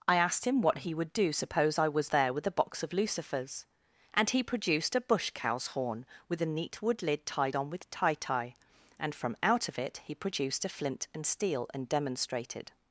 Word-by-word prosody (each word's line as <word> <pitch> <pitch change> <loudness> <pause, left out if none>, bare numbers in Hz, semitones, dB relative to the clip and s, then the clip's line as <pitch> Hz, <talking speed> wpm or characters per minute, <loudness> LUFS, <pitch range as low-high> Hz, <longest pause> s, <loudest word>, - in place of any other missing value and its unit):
I - - +8
asked 175 +5 +4
him 250 +1 +4
what - - +4
he 175 -4 -4
would 165 0 -3
do 200 -7 +3
suppose 150 +1 +2
I 160 -1 +5
was 150 -1 0
there 135 -4 +4
with 150 +7 -4
a - - +3
box 175 - 0
of 165 - -5
lucifers; 170 -9 -2 0.5
and 215 0 +5
he 255 0 +3
produced 200 -8 +1
a 250 - +4
bush 230 -6 +2
cow's 120 +1 -2
horn 125 -3 -4 0.2
with 170 -1 -2
a - - +2
neat 160 +5 -4
wood 230 -2 +1
lid 150 -2 0
tied 140 -1 0
on 140 +1 -1
with 180 +2 -9
tie 160 - +2
tie, 125 -4 -3 0.4
and 155 -1 -3
from 125 -4 -4
out 235 +5 +4
of - - -9
it - - -4
he 150 - -8
produced 145 -5 -1
a - - -1
flint 140 -7 -4
and 155 -1 -5
steel 170 - 0
and 130 -2 -6
demonstrated. 130 -4 -2
155 Hz, 215 wpm, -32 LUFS, 135-185 Hz, 0.5 s, I